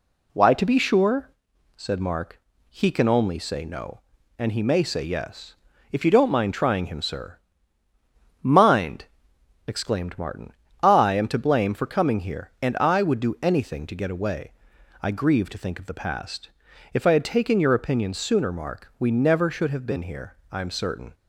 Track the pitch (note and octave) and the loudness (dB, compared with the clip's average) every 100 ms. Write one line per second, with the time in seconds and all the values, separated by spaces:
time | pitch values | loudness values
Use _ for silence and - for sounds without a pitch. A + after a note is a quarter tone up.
0 | _ _ _ - G#2 C3 G3 B3+ - G3 | _ _ _ 4 4 4 2 2 4 4
1 | G3 C4 - _ _ _ _ _ - F#2+ | 4 0 -6 _ _ _ _ _ -6 -2
2 | F#2 E2 E2+ - _ _ _ - G3 - | -2 -4 -6 -14 _ _ _ -2 0 2
3 | A2+ A#2+ G#2 E2 - D2+ D#2+ E2+ G1+ - | 2 4 2 -4 -6 -8 -6 -10 -10 -14
4 | _ _ _ - A#2 A2 A2 E3+ E3 E2 | _ _ _ -6 -4 -2 0 0 0 -4
5 | D2+ E2+ - - - _ _ _ _ - | -4 -6 -6 -14 -20 _ _ _ _ -2
6 | E3 A3 C4+ C3 G#2 - C3+ G2 F2 D2+ | 4 4 4 2 0 0 0 0 -2 -6
7 | - C2+ G#1 - _ _ _ _ _ _ | -8 -8 -12 -18 _ _ _ _ _ _
8 | _ _ _ _ - D#3 A3 A#2+ E2 - | _ _ _ _ 4 6 8 4 0 -10
9 | - _ _ _ _ _ - - - G2+ | -18 _ _ _ _ _ -12 -10 -4 -4
10 | F2 - E2 G#1 - _ _ _ F#3 G3 | -4 -8 -10 -10 -16 _ _ _ 4 6
11 | G#2 G2 G#2+ A#2+ D3 C#3 G2+ G2+ C3 - | 6 2 0 -2 2 2 2 -2 -4 0
12 | E3 G#2+ F#2 D2 - _ B2+ - D3+ F#3+ | 0 0 -4 -10 -12 _ -4 0 0 2
13 | F#3+ B2 A#2 - E3+ F3 - D2 D#2 F#2 | 0 0 -2 -2 0 0 -2 -10 -10 -6
14 | F#2+ F2+ G#2 E2+ - _ _ _ - _ | -6 -4 -4 -6 -10 _ _ _ -20 _
15 | G2 G2 D3 C3+ F#2 - F#2+ F2 F#2 - | -6 -2 2 2 0 -6 -8 -8 -10 -8
16 | F2+ B1+ - - - _ _ - - D3 | -6 -6 -10 -16 -16 _ _ -20 -6 0
17 | F3+ D#3 - A#3 A#3 A3 D3 B2 - B2+ | 4 4 2 -2 2 2 4 2 0 0
18 | G2 F#2+ - G3 A2 E2+ D2 - - _ | 0 -4 -2 0 0 -4 -8 -12 -18 _
19 | A#2+ A#2 D3 D#3+ E3+ - D#3 C#3 B2 - | 0 2 4 4 0 -2 -4 -4 -4 -6
20 | F2 C#2+ B1+ _ _ F#2+ F2+ - F#2+ A#1 | -6 -10 -12 _ _ -8 -6 -4 -6 -6
21 | B1+ - | -12 -18